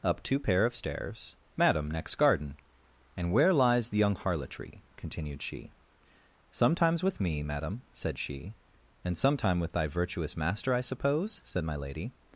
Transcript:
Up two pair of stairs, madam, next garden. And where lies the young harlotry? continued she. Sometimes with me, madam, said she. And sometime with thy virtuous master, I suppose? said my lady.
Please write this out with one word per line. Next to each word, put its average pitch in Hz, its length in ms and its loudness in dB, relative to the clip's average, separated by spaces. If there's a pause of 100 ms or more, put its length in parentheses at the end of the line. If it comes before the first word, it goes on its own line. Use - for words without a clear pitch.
Up 90 200 0
two 135 160 0
pair 101 260 2
of 120 100 -2
stairs, - 600 -6 (200)
madam, 87 340 2
next 80 260 -4
garden. 76 400 2 (600)
And 87 160 0
where 151 220 6
lies 123 360 4
the 104 100 2
young 101 160 6
harlotry? - 640 -4 (160)
continued 76 440 -4
she. 57 300 -8 (800)
Sometimes 165 520 2
with 185 180 -2
me, 78 220 0
madam, 78 400 -4 (100)
said - 240 -2
she. 73 380 -8 (480)
And 87 140 0
sometime 113 420 2
with 85 140 -2
thy 80 140 0
virtuous 82 480 -2
master, 90 380 0
I 123 80 2
suppose? 151 600 -2
said - 200 -2
my 80 120 -2
lady. 71 380 -6 (220)